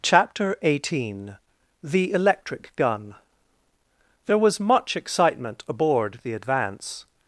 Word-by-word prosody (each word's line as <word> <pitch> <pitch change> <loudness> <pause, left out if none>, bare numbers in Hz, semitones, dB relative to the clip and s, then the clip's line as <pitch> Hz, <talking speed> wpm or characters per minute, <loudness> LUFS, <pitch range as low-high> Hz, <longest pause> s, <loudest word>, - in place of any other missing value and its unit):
Chapter 200 -3 +3
Eighteen 125 - -2 0.5
The 185 +4 0
Electric 190 - 0
Gun 105 -2 -1 1.1
There 210 +1 +4
was 215 -1 +3
much 245 +5 +3
excitement - - 0
aboard 120 - 0
the 120 - -7
Advance. 110 -3 -4
145 Hz, 100 wpm, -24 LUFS, -, 1.1 s, There